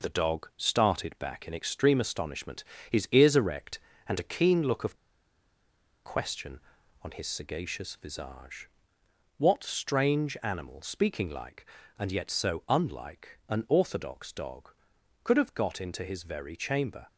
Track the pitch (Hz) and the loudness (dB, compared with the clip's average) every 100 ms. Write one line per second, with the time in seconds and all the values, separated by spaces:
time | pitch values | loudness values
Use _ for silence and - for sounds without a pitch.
0 | 85 87 80 80 - - - - 107 90 | -2 0 0 0 -6 -4 0 6 6 4
1 | 82 - 71 65 - 82 - - 143 135 | -4 -8 -8 -8 -10 -8 -8 2 4 4
2 | 113 - 78 69 - - - - - 113 | 0 -4 -6 -6 -10 -14 -16 -20 0 0
3 | - 127 147 143 98 73 - - _ _ | 6 8 10 8 2 -4 -10 -16 _ _
4 | - 95 - - 175 175 143 113 110 - | -4 -4 -4 2 4 4 2 0 -2 -6
5 | _ _ _ _ _ _ _ _ _ _ | _ _ _ _ _ _ _ _ _ _
6 | - - - - 71 65 _ _ _ _ | -4 -4 -4 -8 -10 -14 _ _ _ _
7 | - - - - 78 78 90 - 95 - | -12 -10 -8 -8 -8 -8 -6 -8 -8 -10
8 | 80 - 69 65 67 - - _ _ _ | -12 -10 -10 -12 -16 -16 -18 _ _ _
9 | _ _ _ _ 156 208 - - - 139 | _ _ _ _ 4 4 -4 -8 0 2
10 | 139 147 147 - 113 90 65 67 - - | 4 2 0 -4 -4 -4 -6 -12 -12 0
11 | 104 - 90 69 62 - - - - - | 0 0 -4 -4 -10 -16 -20 -20 -20 -6
12 | 98 92 - - 98 82 - 139 151 65 | -4 -2 -4 -2 -2 -2 0 0 0 -6
13 | 65 - - - - 107 110 160 180 - | -12 -14 -20 -20 -4 -4 4 4 4 -4
14 | 71 65 - - 69 64 - _ _ _ | -6 -12 -12 -10 -10 -10 -20 _ _ _
15 | _ _ - 247 277 - 98 - 92 85 | _ _ 2 2 2 -2 -4 -2 -8 -6
16 | 90 92 82 76 71 82 - 139 131 65 | -6 -8 -8 -10 -8 -10 -2 -2 -2 -6
17 | 60 | -18